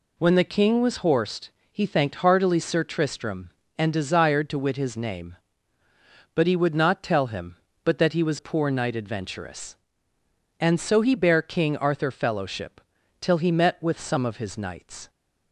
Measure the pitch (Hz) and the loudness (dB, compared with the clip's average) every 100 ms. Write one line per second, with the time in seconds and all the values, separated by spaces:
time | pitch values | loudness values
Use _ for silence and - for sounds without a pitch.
0 | _ _ 170 180 175 - 208 233 240 - | _ _ 4 4 2 2 2 2 0 0
1 | 175 131 104 - - _ _ - 208 170 | 0 0 0 -10 -16 _ _ -6 -2 0
2 | 143 - 180 185 190 170 - 170 156 - | -2 2 4 4 4 0 0 -2 -2 -2
3 | 147 - 117 95 92 _ _ - 160 160 | -4 -2 -6 -8 -12 _ _ -2 -2 0
4 | 139 170 160 147 151 143 135 135 135 113 | 0 2 4 2 -2 -4 -4 -4 -6 -4
5 | 117 90 85 90 _ _ _ _ _ _ | -6 -8 -12 -18 _ _ _ _ _ _
6 | _ - _ - 170 180 175 151 165 196 | _ -20 _ 0 2 2 2 2 2 0
7 | - 160 131 104 87 87 _ _ - 165 | 0 0 0 -6 -10 -16 _ _ -2 2
8 | 160 160 160 147 - 165 143 131 123 113 | 2 2 -2 -2 -4 -2 0 0 -2 -4
9 | 101 104 95 - 78 - - - _ _ | -6 -8 -8 -12 -14 -14 -18 -20 _ _
10 | _ _ _ _ _ _ 165 170 - 214 | _ _ _ _ _ _ 2 2 4 4
11 | 226 254 175 160 - - 151 147 143 143 | 4 2 4 2 0 -2 0 0 -2 -2
12 | 143 - 127 107 98 - 80 _ _ _ | -4 -2 -2 -2 -6 -8 -12 _ _ _
13 | _ _ - 175 175 170 170 - 165 156 | _ _ 0 2 2 4 2 2 -4 -4
14 | - 147 123 107 107 110 98 85 _ - | -4 -2 -2 -4 -8 -6 -8 -10 _ -20
15 | - _ _ _ _ | -20 _ _ _ _